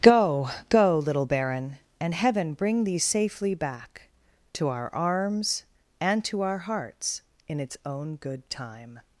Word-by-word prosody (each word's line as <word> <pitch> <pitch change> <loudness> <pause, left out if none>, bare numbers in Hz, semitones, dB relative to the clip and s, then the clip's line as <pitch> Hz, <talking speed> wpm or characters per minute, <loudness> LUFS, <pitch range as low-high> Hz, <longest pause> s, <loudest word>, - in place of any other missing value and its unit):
Go, 195 - +8 0.2
go, 200 -7 +7
little 145 -3 0
baron, 130 0 -1 0.2
and 170 +2 -2
Heaven 200 -8 +2
bring 215 +8 +1
thee 185 -3 0
safely 205 +2 +2
back 145 -8 -7 0.4
to 150 - 0
our 120 -3 -4
arms 195 +5 0 0.3
and 200 +5 +2
to 205 -2 -1
our 195 0 0
hearts 215 +4 -4 0.3
in 155 -2 -5
its 135 -2 -7
own 145 +2 -6
good 135 -3 -10
time." 115 -2 -10
160 Hz, 145 wpm, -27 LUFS, 140-200 Hz, 0.4 s, Go